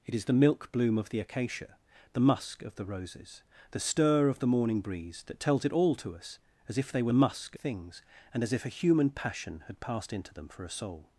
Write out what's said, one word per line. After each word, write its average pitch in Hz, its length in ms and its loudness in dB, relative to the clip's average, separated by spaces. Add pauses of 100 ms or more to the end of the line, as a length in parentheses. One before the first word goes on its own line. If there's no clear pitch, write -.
It - 100 -8
is 107 100 -4
the 131 80 2
milk 143 380 4
bloom 117 260 2
of 107 120 -4
the 113 100 -2
acacia, - 560 -6 (380)
the 123 60 -2
musk - 440 2
of 113 120 -12
the 104 100 -6
roses, - 580 -10 (260)
the 113 100 -6
stir 151 500 4
of 131 100 -2
the 123 80 0
morning 117 340 2
breeze, 85 460 -8
that - 120 -12
tells 143 240 2
it 147 100 0
'all 170 220 4
to 90 200 -10
us - 240 -16 (280)
as 101 100 -4
if 135 140 -4
they 123 120 0
were 117 100 2
musk - 440 2
things, 90 480 -10 (320)
and 120 100 -2
as 113 100 -2
if 123 120 -2
a 123 100 -8
human 156 360 4
passion - 560 -8
had - 140 -14
passed 117 320 -6
into 95 200 -8
them 76 140 -14
for - 160 -14
a 87 80 -10
soul. 85 480 -12